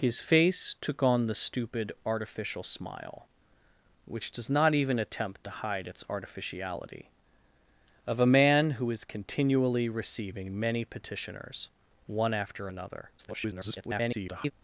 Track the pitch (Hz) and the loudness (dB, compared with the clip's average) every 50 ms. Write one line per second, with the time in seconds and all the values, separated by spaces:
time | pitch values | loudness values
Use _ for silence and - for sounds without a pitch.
0 | - 123 113 - - - 165 160 165 180 185 - - - - _ - - 139 - | 2 2 0 0 2 6 6 8 8 6 4 2 0 0 -2 _ -4 -4 0 2
1 | 135 127 123 120 120 110 107 - - - - 127 117 107 - 117 110 101 - _ | 4 4 6 4 2 2 0 -2 -2 -2 -2 -4 -4 -2 -2 -4 -4 -4 -6 _
2 | _ 113 113 110 110 - - - 104 - - 90 90 - - - 92 95 98 - | _ -2 -2 -2 -4 -6 -6 -6 -6 -6 -6 -6 -6 -8 -8 -8 -8 -8 -8 -10
3 | 50 50 - - - _ _ _ _ _ _ _ _ _ _ _ _ _ _ _ | -10 -12 -12 -14 -18 _ _ _ _ _ _ _ _ _ _ _ _ _ _ _
4 | _ - 117 117 - - - 123 117 - 139 147 156 156 151 143 139 131 131 117 | _ -8 -8 -6 -6 -6 -6 -6 -2 2 4 4 6 6 6 4 2 2 2 0
5 | 110 _ - - 113 98 95 - _ - - - - 107 101 95 90 87 87 - | 0 _ -2 -4 -4 -4 -6 -10 _ -12 -8 -6 -4 -4 -4 -4 -6 -8 -10 -10
6 | - - 101 101 92 - - 95 92 - - 90 92 92 90 - - - - - | -6 -6 -6 -6 -6 -8 -10 -8 -8 -6 -6 -6 -6 -6 -6 -6 -8 -10 -12 -16
7 | - _ _ _ _ _ _ _ _ _ _ _ _ _ _ _ _ _ _ _ | -16 _ _ _ _ _ _ _ _ _ _ _ _ _ _ _ _ _ _ _
8 | _ - 117 120 123 123 131 135 139 143 143 147 156 160 135 113 127 117 117 113 | _ -4 2 4 6 8 8 8 8 8 8 6 4 2 0 0 -2 -2 -2 -4
9 | - - - 107 98 - - - 139 135 135 131 131 127 123 123 120 117 110 113 | -6 -8 -8 -8 -8 -4 0 2 4 4 4 4 4 4 4 2 0 0 -2 -2
10 | 104 - - - 107 98 98 104 95 95 95 101 113 117 113 117 113 _ - 110 | -2 -2 -2 -2 -4 -6 -6 -8 -8 -6 -4 -2 0 0 0 0 -2 _ -8 -12
11 | - - 104 - - - 98 - - - - - - - _ _ _ _ _ _ | -10 -8 -8 -8 -8 -8 -10 -12 -12 -10 -10 -10 -10 -12 _ _ _ _ _ _
12 | _ - 107 107 113 113 110 104 101 - - - 101 95 95 92 92 - - - | _ -6 0 0 2 2 2 0 -2 -4 -6 -8 -8 -8 -6 -8 -10 -10 -10 -12
13 | - - _ - - - 101 - 110 110 98 90 92 104 - 101 - - 107 107 | -14 -14 _ -18 -12 -10 -6 -4 -4 -4 -4 -4 -6 -6 -8 -8 -6 -4 -2 0
14 | 117 120 120 113 95 90 - - - 143 _ _ | 0 0 0 -2 -2 -4 -6 -4 -6 -6 _ _